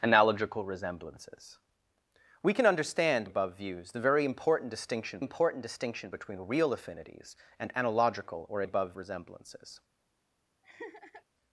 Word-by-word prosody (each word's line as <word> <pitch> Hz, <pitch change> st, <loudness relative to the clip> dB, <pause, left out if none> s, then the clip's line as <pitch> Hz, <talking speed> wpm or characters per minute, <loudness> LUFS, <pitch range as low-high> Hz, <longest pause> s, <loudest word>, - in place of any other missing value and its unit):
Analogical 110 Hz, -1 st, +6 dB
Resemblances., 90 Hz, -3 st, -10 dB, 0.8 s
We 200 Hz, -, +3 dB
can 260 Hz, -, +4 dB
understand, 155 Hz, -, +4 dB
above 95 Hz, -2 st, -2 dB
views, 90 Hz, -3 st, -10 dB
the 120 Hz, -, -8 dB
very 140 Hz, +4 st, +5 dB
important 140 Hz, 0 st, +1 dB
distinction 110 Hz, 0 st, -6 dB
important 140 Hz, +1 st, 0 dB
distinction 115 Hz, 0 st, -6 dB
between 95 Hz, -3 st, -11 dB
real -, -, +3 dB
affinities -, -, -10 dB, 0.2 s
and -, -, -6 dB
analogical 115 Hz, -8 st, +1 dB
or 100 Hz, -, -3 dB
above 95 Hz, -2 st, -2 dB
resemblances. 90 Hz, -3 st, -13 dB
110 Hz, 110 wpm, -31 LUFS, 95-130 Hz, 0.8 s, Analogical